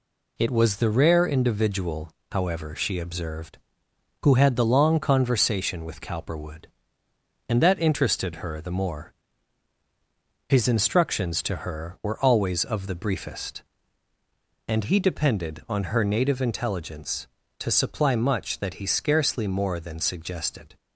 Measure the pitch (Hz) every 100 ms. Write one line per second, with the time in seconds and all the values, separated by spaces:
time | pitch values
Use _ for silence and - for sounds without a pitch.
0 | _ _ _ _ 117 117 113 101 113 110
1 | 151 175 - 135 123 104 107 98 87 78
2 | 78 _ _ 98 90 85 78 76 - 90
3 | 85 85 82 80 82 - _ _ _ _
4 | _ _ 147 127 139 120 113 131 156 160
5 | - 135 120 120 - 101 - 85 82 -
6 | - 85 - 80 76 80 - _ _ _
7 | _ _ _ _ - 120 165 196 160 147
8 | 123 - 92 - 87 78 80 92 95 78
9 | - _ _ _ _ _ _ _ _ _
10 | _ _ _ _ _ 131 113 117 - 180
11 | 165 - 90 82 - 90 90 78 82 -
12 | 104 - 135 117 95 90 - 104 95 87
13 | 107 92 - - - - _ _ _ _
14 | _ _ _ _ _ _ - 110 107 196
15 | 185 - 151 104 82 78 - 104 87 113
16 | 104 107 131 131 127 - 120 92 - 76
17 | - - - _ _ _ - - 131 -
18 | 147 120 127 117 - - 95 - 95 -
19 | - 156 147 - 104 95 98 87 85 82
20 | - 87 80 87 - - - - _